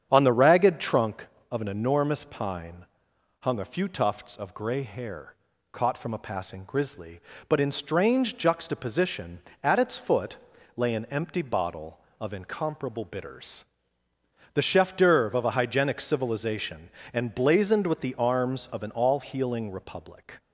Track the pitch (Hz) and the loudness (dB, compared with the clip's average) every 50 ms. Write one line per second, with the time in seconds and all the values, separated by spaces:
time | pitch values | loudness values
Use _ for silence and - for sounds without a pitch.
0 | _ _ 135 135 143 127 117 113 131 151 170 185 185 196 160 139 - - - 131 | _ _ 6 6 6 6 6 8 8 8 8 8 6 4 4 2 -2 2 2 2
1 | 117 107 101 - - - _ _ _ _ 127 113 110 101 98 104 113 127 143 147 | 2 2 -2 -10 -16 -20 _ _ _ _ -6 -4 -4 -4 -4 -2 0 2 2 2
2 | 143 147 151 - - - - - 113 98 92 87 82 85 85 87 87 _ _ _ | 2 0 -2 -4 -6 -14 -8 -6 -6 -4 -4 -6 -8 -12 -16 -16 -20 _ _ _
3 | _ _ _ _ _ _ _ _ - 135 127 104 95 - - 175 196 190 190 - | _ _ _ _ _ _ _ _ -2 -2 -2 -2 -6 -6 -4 -4 -4 -4 0 0
4 | 127 104 101 - - - - - 104 92 - - 107 113 127 139 139 104 95 123 | 0 0 0 -2 -14 -16 -10 -10 -12 -12 -10 -8 -4 -4 -4 -4 -6 -8 -10 -10
5 | 123 110 92 76 69 - - _ _ _ _ _ _ _ - - 123 120 127 - | -10 -10 -10 -12 -14 -16 -20 _ _ _ _ _ _ _ -4 0 0 0 0 -2
6 | - 123 110 107 - - 101 95 92 - - 95 92 - - 139 143 - - - | -6 -6 -6 -6 -6 -6 -8 -8 -8 -8 -12 -14 -14 -4 -2 -2 -2 -2 -6 -14
7 | 85 82 85 82 _ - - - - _ 156 143 143 143 139 - - - 156 170 | -16 -16 -16 -18 _ -20 -20 -20 0 _ 2 2 2 0 -2 -6 -4 0 0 2
8 | 190 226 247 262 262 220 - - - 170 165 - - - 147 - - 120 107 151 | 4 4 4 2 0 -2 -4 0 0 0 0 0 -4 -6 -6 -6 -6 -4 0 0
9 | 180 175 - - 90 85 87 85 _ - - _ - 143 175 226 247 240 - - | 0 0 -2 -10 -10 -12 -14 -16 _ -20 -18 _ 0 2 2 2 2 -2 -4 -10
10 | - - 160 104 92 - - - - - _ - - _ _ - 120 120 113 110 | 0 2 2 2 2 -4 -12 -18 -20 -20 _ -20 -20 _ _ -2 0 0 0 -2
11 | 113 - 139 147 170 165 - 180 160 123 110 95 87 87 85 80 78 80 - _ | -4 -4 -4 -4 -4 -2 -4 -6 -4 0 0 0 0 -2 -4 -8 -12 -12 -16 _
12 | _ _ _ _ 110 101 104 95 92 - - - 160 156 151 - - 127 110 117 | _ _ _ _ -8 -8 -8 -10 -10 -12 -6 -4 -4 -6 -4 -6 -8 -6 -6 -6
13 | 107 87 - 98 - 69 65 64 - - - - - _ _ _ _ _ _ _ | -8 -8 -10 -10 -10 -12 -16 -14 -14 -14 -14 -16 -18 _ _ _ _ _ _ _
14 | _ _ _ _ _ _ _ _ - _ _ 147 135 - - 190 185 185 - - | _ _ _ _ _ _ _ _ -20 _ _ 0 0 4 4 4 4 4 2 4
15 | 185 180 165 143 117 104 98 127 113 113 101 131 123 117 110 139 139 147 - - | 6 6 6 6 4 2 0 0 0 2 2 0 0 2 0 0 0 0 -2 -4
16 | - - 156 131 131 120 113 104 107 113 107 104 - - - 76 82 90 _ - | -2 -2 -2 0 0 -2 -2 -2 -2 -4 -2 -2 -6 -8 -10 -12 -18 -20 _ -20
17 | - - - 120 123 117 101 127 123 143 160 208 208 190 220 208 196 170 160 - | -20 -4 -4 -4 -4 -2 -2 2 4 6 6 6 6 4 2 2 2 0 -2 0
18 | - 127 123 - 120 120 127 127 127 127 131 131 - - - 107 104 107 - 117 | -2 -6 -2 0 0 2 2 2 0 0 -2 -6 -8 -8 -8 -8 -8 -8 -2 2
19 | 120 127 139 143 - - - 131 131 123 120 117 113 104 92 92 _ - - 87 | 2 2 2 2 -2 -8 -4 -2 -2 -2 -2 -4 -4 -6 -8 -10 _ -12 -14 -14
20 | - - 87 - _ - - - _ _ | -14 -14 -20 -20 _ -20 -20 -20 _ _